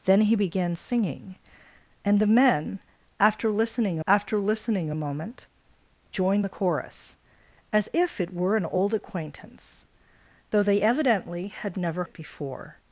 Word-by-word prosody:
Then 195 +2 +6
he 215 +1 +4
began 185 -4 0
singing, 195 -2 -3 0.7
and 205 0 +4
the 215 - +3
men, 220 - +4 0.4
after 215 +2 +3
listening 220 -4 0
after 205 +1 +3
listening 210 -4 -1
a 150 - -3
moment, 155 - -6 0.7
joined 195 +1 +1
the 195 - -2
chorus, 190 -2 -3 0.6
as 210 -1 +2
if 345 - +1
it 180 +1 -3
were 180 +4 +1
an 200 -7 +1
old 195 +5 0
acquaintance, 175 -7 -7 0.7
though 210 -1 +4
they 200 0 +3
evidently 210 - +1
had 205 -2 -5
never 175 0 -2
it 175 - -10
before. 145 -5 -9
200 Hz, 140 wpm, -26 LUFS, 175-215 Hz, 0.7 s, Then